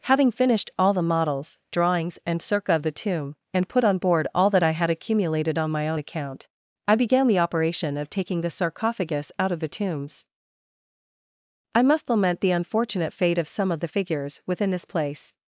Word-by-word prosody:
Having 265 -1 +5
finished 240 -2 +2
all 190 +2 +5
the 180 -3 0
models, 165 -3 -1
drawings, 175 0 +1
and 170 0 -2
circa 205 -3 +1
of 160 - -1
the 155 +1 -2
tomb, 155 -4 -3 0.2
and 185 0 0
put 250 -1 +2
on 200 -4 +3
board 175 -3 +2
all 185 +3 +4
that 190 -4 +4
I 160 - +4
had 165 +1 0
accumulated 165 -4 0
on 155 0 0
my 155 0 -2
own 160 0 -1
account, 145 -2 -7 0.4
I 210 - +6
began 255 +3 +3
the 205 -6 +4
operation 165 -3 0
of 145 0 -5
taking 185 -3 -2
the 170 0 -2
sarcophagus 170 -4 -2
out 190 - +1
of 175 - -2
the 160 -1 -4
tombs. 155 -7 -5 1.5
I 235 - +5
must 300 +3 +3
lament 190 -7 +2
the 190 - +2
unfortunate 180 0 -1
fate 175 -1 +1
of 165 -2 -1
some 195 -2 -1
of 170 -3 -2
the 170 - -3
figures 155 -5 -4
within 190 +2 -1
this 180 -2 -3
place. 150 -5 -4
175 Hz, 195 wpm, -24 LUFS, 160-200 Hz, 1.5 s, I